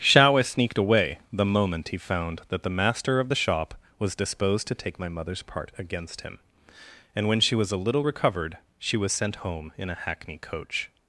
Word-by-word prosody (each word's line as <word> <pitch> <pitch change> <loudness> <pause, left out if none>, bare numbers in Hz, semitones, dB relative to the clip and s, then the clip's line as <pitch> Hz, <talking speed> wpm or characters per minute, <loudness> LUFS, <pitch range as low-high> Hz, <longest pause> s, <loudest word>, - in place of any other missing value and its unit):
Shawe 140 -1 +9
sneaked 125 -2 0
away 105 0 +4
the 100 0 +1
moment 100 -5 +1
he - - -4
found 85 -3 -4
that 95 - -4
the 95 - -2
master 115 +7 +2
of 130 -1 -1
the 140 - +1
shop 80 - 0 0.2
was 100 -3 -2
disposed 100 +1 0
to - - -2
take - - -7
my 90 - -6
mother's 85 +2 -7
part - - -9
against 85 -2 -8
him; - - -12 0.8
and 105 0 +1
when 110 +1 +3
she 110 - +7
was 105 -3 +1
a 95 -2 -2
little 145 +7 +1
recovered, 85 - 0 0.2
she - - -1
was 100 -3 0
sent 105 +2 0
home 80 -4 -8
in 95 - -7
a 85 - -4
hackney - - -7
coach. - - -6
100 Hz, 200 wpm, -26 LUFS, 90-115 Hz, 0.8 s, Shawe